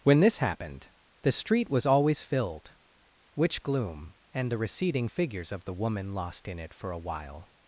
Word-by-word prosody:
When 140 +1 +8
this 215 +6 +7
happened, 75 -6 -3 0.3
the - - +4
street 230 +2 +2
was 130 -1 +2
always 140 +2 +5
filled 115 - -3 0.6
which 160 +2 +2
gloom, 95 - -4 0.2
and 130 -2 -2
the 120 - 0
receding 125 +3 +1
figures 110 - -3
of 95 -3 -8
the 95 - -7
woman 100 -1 -3
lost 90 -1 -4
in 95 -3 -7
it 80 0 -11
for 95 - -8
a 85 - -6
while. 80 -2 -9
105 Hz, 180 wpm, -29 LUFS, 85-140 Hz, 0.6 s, When